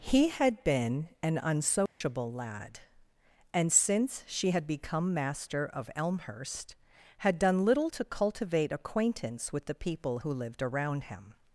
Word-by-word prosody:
He 280 Hz, +5 st, +6 dB
had 260 Hz, -8 st, +2 dB
been 135 Hz, +1 st, +1 dB
an 160 Hz, 0 st, +1 dB
unsociable 150 Hz, -, 0 dB
lad, 110 Hz, -4 st, -9 dB, 0.7 s
and 170 Hz, -2 st, +2 dB
since 215 Hz, +9 st, +6 dB
she 190 Hz, -, 0 dB
had 175 Hz, -4 st, +1 dB
become 160 Hz, +4 st, -2 dB
master 145 Hz, 0 st, -2 dB
of 135 Hz, -4 st, -9 dB
Elmhurst 170 Hz, +4 st, -5 dB, 0.4 s
had 195 Hz, -5 st, +2 dB
done 185 Hz, +1 st, +4 dB
little 295 Hz, +7 st, +5 dB
to 290 Hz, -6 st, -4 dB
cultivate 205 Hz, -8 st, 0 dB
acquaintance 150 Hz, -, -2 dB
with 145 Hz, -1 st, -5 dB
the 150 Hz, -, -4 dB
people 155 Hz, -9 st, -4 dB
who 150 Hz, -, -5 dB
lived 120 Hz, -2 st, -6 dB
around 140 Hz, +2 st, -2 dB
him. 105 Hz, 0 st, -15 dB
155 Hz, 140 wpm, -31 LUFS, 135-195 Hz, 0.7 s, He